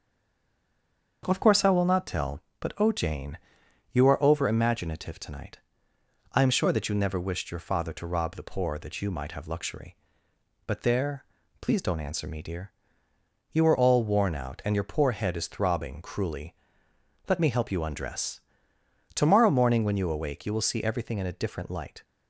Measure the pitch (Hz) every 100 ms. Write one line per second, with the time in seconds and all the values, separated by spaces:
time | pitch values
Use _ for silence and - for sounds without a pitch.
0 | _ _ _ _ _ _ _ _ _ _
1 | _ _ - 185 226 202 196 180 175 185
2 | - 85 69 73 _ _ - - 220 220
3 | 80 73 71 - _ _ _ _ _ 123
4 | 135 139 143 147 123 113 117 117 82 78
5 | - - - 71 - - _ _ _ _
6 | _ _ _ 127 135 - 196 123 - 104
7 | 98 92 92 87 - 85 - 92 82 -
8 | 85 87 82 85 - 98 87 76 - -
9 | 101 80 73 78 78 82 - - 87 _
10 | _ _ _ _ _ _ - 107 123 123
11 | 143 139 _ _ _ _ - 240 - 82
12 | 73 76 78 76 78 85 95 _ _ _
13 | _ _ _ _ _ 160 160 139 127 123
14 | 110 104 98 73 65 - - 104 98 -
15 | 139 110 98 87 - - 95 85 71 71
16 | - - 92 73 76 _ _ _ _ _
17 | _ _ - 180 156 117 113 92 78 73
18 | 65 - - - _ _ _ _ _ _
19 | _ - 151 202 226 131 123 117 107 101
20 | 90 76 76 71 101 107 - 113 110 113
21 | - 107 92 90 110 - 87 90 71 -
22 | _ _